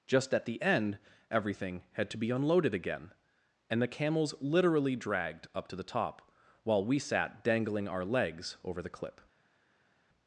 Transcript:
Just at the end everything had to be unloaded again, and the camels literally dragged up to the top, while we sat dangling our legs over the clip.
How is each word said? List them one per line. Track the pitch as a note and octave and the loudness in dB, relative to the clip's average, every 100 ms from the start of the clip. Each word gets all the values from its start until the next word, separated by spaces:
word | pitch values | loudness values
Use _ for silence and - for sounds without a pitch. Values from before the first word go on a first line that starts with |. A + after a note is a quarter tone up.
Just | - C3 B2+ | 4 2 4
at | A2+ | -2
the | - A2+ | 0 -2
end | F#3 D#3 G#2+ G#2 - - _ | 2 2 0 -4 -12 -20 _
everything | A2+ G#2 G2+ F#2+ F2+ - | -2 0 -4 -6 -8 -8
had | - G2+ | -4 -4
to | A2 | -2
be | A2+ | -2
unloaded | B2+ C#3+ F3+ D3 | 0 2 4 2
again, | G2 E2+ D2 D#2+ _ _ _ _ _ _ | -2 -4 -6 -8 _ _ _ _ _ _
and | A2+ | 0
the | A#2+ | 0
camels | - D3+ D#3+ D3 - | -2 0 2 0 -2
literally | C#3 E3+ F3+ D#3 C#3 | 2 4 4 4 2
dragged | B2 G#2 F#2+ E2 E2 - | -2 -2 -2 -2 -6 -8
up | F#2+ - | -8 -6
to | |
the | F#2 | -10
top, | F#2 A#2+ F2+ - _ _ _ _ | -4 -2 -2 -6 _ _ _ _
while | A2+ G#2 | 2 2
we | G#2 C#3+ | 4 0
sat | - G2+ D#2+ - | 2 0 0 -2
dangling | A#2 A2+ G#2+ G#2 G2+ | 0 2 2 -2 -2
our | F#2 | -4
legs | F#2 B2+ F#2 D#2+ - - | 0 0 0 -2 -12 -10
over | F#2 F2 | -8 -8
the | E2+ | -8
clip. | - - - _ _ _ _ _ _ _ _ _ _ | -10 -12 -12 _ _ _ _ _ _ _ _ _ _